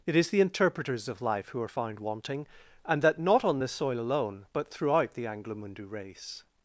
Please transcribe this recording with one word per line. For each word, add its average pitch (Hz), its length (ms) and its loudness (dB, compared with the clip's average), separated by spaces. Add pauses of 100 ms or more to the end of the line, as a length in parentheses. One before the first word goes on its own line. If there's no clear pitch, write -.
It 156 80 -2
is 165 140 6
the 202 120 4
interpreters 165 680 2
of 123 140 -8
life 107 280 0
who 123 120 -4
are 113 60 -2
found 110 340 -4
wanting, 110 480 -6 (380)
and 156 160 2
that 156 180 6
not 196 240 6
on 156 160 2
this 135 140 -2
soil 131 280 -2
alone, 117 540 -2
but 147 180 -4
throughout 147 440 0
the 120 120 -6
Anglo 107 280 -8
Mundu 101 360 -10
race. 98 540 -12 (200)